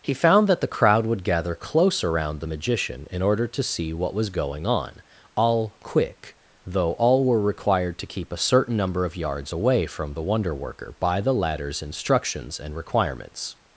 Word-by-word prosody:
He 140 - -2
found 180 +10 +6
that 185 -3 +3
the - - +1
crowd 110 -2 +4
would 110 -4 -1
gather 85 -1 0
close 180 - +2
around 80 -2 -1
the 80 - -7
Magician 80 - -3
in 90 -1 -5
order 105 +5 +2
to 135 +4 -3
see 80 -9 -2
what 90 +3 -3
was 110 0 0
going 75 -5 -4
on, - - -2 0.3
all 115 -1 +2
quick - - -2 0.3
though 90 -2 0
all 130 +5 +4
were 120 -4 +4
required 95 -4 0
to - - -7
keep 90 -4 -8
a 85 - -6
certain 120 +5 +3
number 90 -2 0
of 90 - -6
yards 70 -4 -5
away - - +2
from 75 -1 -7
the 80 - -6
wonder 100 -4 -1
worker - - -10
by 90 +2 +1
the 135 +5 +2
latter's 75 - -2
instructions 75 -1 -1
and 75 +1 -10
requirements. 80 - -3
90 Hz, 190 wpm, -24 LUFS, 80-115 Hz, 0.3 s, found